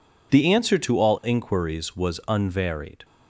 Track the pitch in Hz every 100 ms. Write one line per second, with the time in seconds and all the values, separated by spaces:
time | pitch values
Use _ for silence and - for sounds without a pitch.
0 | _ _ _ 139 156 214 233 185 - 113
1 | 107 107 120 120 - 95 82 80 80 -
2 | 90 82 - 107 98 90 92 78 73 -
3 | - _